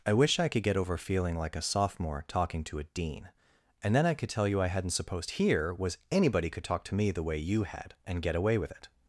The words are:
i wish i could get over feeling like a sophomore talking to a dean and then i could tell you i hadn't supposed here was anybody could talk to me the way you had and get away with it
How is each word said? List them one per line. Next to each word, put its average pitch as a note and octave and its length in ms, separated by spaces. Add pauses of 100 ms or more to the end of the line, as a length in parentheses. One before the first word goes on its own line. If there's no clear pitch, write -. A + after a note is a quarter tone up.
i G#2 80
wish C3+ 260
i E3+ 80
could A#2 160
get G2+ 140
over F2+ 200
feeling F2+ 400
like D#2+ 180
a D#2+ 60
sophomore E2+ 640
talking E2+ 380
to D2+ 140
a D2 60
dean E2 440 (540)
and G#2 120
then D3 100
i E3+ 80
could A#2+ 160
tell G#2 180
you G2 140
i F#2 60
hadn't F2+ 240
supposed - 400
here F#2 420
was F2+ 240 (140)
anybody A2+ 380
could - 140
talk F2 220
to - 100
me G#2 160
the F2 120
way D#2+ 140
you G2 260
had - 320 (100)
and F2 160
get E2 140
away G#2 220
with E2 140
it - 200 (180)